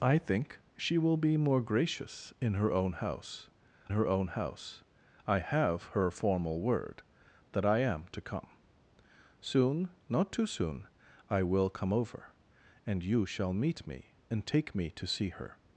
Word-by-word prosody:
I 135 +4 +6
think 120 - -1 0.2
she 170 - +1
will 165 0 +4
be 155 0 +4
more 140 -4 +4
gracious 120 +9 -1
in 115 -6 +1
her 105 +2 +2
own 95 -1 +2
house - - -6 0.4
her 110 +2 +3
own 95 -1 +2
house. - - -6 0.4
I - - +3
have 85 +2 +1
her 95 -3 +1
formal 85 -4 0
word - - -1 0.5
that - - +1
I 105 +2 +5
am 100 -12 0
to - - -8
come. - - -7 0.9
Soon, 140 +8 +2 0.2
not 195 +1 +1
too 230 - +1
soon, 80 - -4 0.4
I 100 - +3
will 95 +1 +3
come 95 0 -3
over; 115 +1 -1 0.6
and 95 -4 -2
you 105 +3 +2
shall 95 0 -2
meet 145 - -1
me 65 -4 -13
and 110 -2 -2
take 150 +1 +1
me 85 -6 -2
to - - -9
see - - 0
her. - - -12
105 Hz, 165 wpm, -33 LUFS, 95-140 Hz, 0.9 s, I